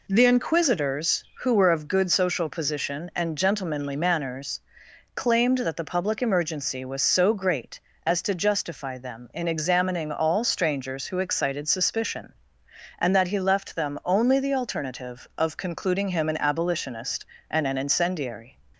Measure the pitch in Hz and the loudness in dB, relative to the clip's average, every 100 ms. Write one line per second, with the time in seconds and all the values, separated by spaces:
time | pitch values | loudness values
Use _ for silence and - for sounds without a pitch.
0 | - 196 247 247 - 330 320 180 143 139 | 2 4 6 6 4 2 4 2 0 -2
1 | 170 - - - 262 220 185 160 151 190 | -2 -4 -6 -4 2 4 6 4 2 0
2 | 190 - 180 - 160 - 147 151 - 143 | 2 2 0 0 -4 -2 -4 -2 -4 -4
3 | 175 - 170 151 190 208 180 147 143 139 | -6 -4 -2 0 0 0 -2 -2 -2 0
4 | 180 165 135 131 143 - _ - - - | 0 0 -2 -6 -8 -10 _ -20 -20 -20
5 | _ - 240 233 240 254 196 156 156 - | _ -4 2 4 4 2 0 -2 -2 -2
6 | 190 220 240 185 160 151 - 131 131 139 | 0 0 2 2 0 -4 -6 -6 -6 -2
7 | - 190 185 208 190 143 - - _ _ | 0 2 2 2 0 -2 -4 -20 _ _
8 | - 175 - 175 202 202 - 151 135 127 | 0 0 0 0 2 0 -4 -6 -6 -6
9 | 123 117 120 - 170 160 151 180 185 180 | -8 -10 -10 -4 -2 0 2 2 2 0
10 | 151 - 156 180 240 - 165 143 135 135 | -2 0 2 2 0 0 0 0 -4 -8
11 | - 185 185 - 139 139 151 185 - 226 | -4 -4 -2 -2 -2 -2 -2 -2 0 -2
12 | 214 - 101 _ _ _ _ - - - | -4 -6 -12 _ _ _ _ -20 -20 -2
13 | 180 190 180 196 185 196 - - 147 143 | 2 4 2 2 2 2 0 -4 -4 -4
14 | - 196 240 269 277 269 247 170 139 127 | 0 2 4 2 2 -2 -2 -4 -4 -6
15 | 127 120 - - 160 - 180 165 190 185 | -10 -10 -14 -2 -2 0 -6 -2 -2 0
16 | 196 180 156 156 147 147 175 170 - 113 | 0 0 0 0 0 0 0 -2 -4 -8
17 | 123 - - - _ 156 143 135 139 - | -6 -8 -10 -20 _ 0 0 0 -2 0
18 | 175 180 127 107 117 - - | 0 0 -4 -6 -14 -20 -20